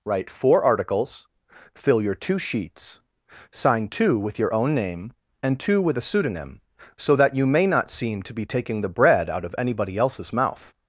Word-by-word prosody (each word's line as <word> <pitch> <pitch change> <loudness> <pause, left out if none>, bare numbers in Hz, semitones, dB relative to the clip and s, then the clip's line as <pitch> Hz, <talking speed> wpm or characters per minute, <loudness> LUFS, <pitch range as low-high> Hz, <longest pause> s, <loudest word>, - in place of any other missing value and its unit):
Write - - -3
four - - +4
articles, - - 0 0.5
fill 110 - +2
your 100 -2 -2
two 190 - -2
sheets, 110 - -4 0.5
sign 110 -2 +1
two 210 - +1
with 105 0 -6
your - - 0
own 115 +7 +1
name, 100 - -4 0.3
and 135 0 0
two 205 +6 +2
with 160 -7 0
a - - -2
pseudonym, 80 - -2 0.3
so 145 - +3
that 140 -1 +4
you 135 0 +2
may 155 +8 +4
not - - +1
seem 110 -5 -2
to 120 - -13
be 110 -2 -6
taking 120 -2 -4
the - - -3
bread 90 - +4
out 90 - -5
of 85 - -9
anybody 105 -6 -3
else's 130 +3 -1
mouth. - - -2
120 Hz, 190 wpm, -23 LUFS, 105-140 Hz, 0.5 s, four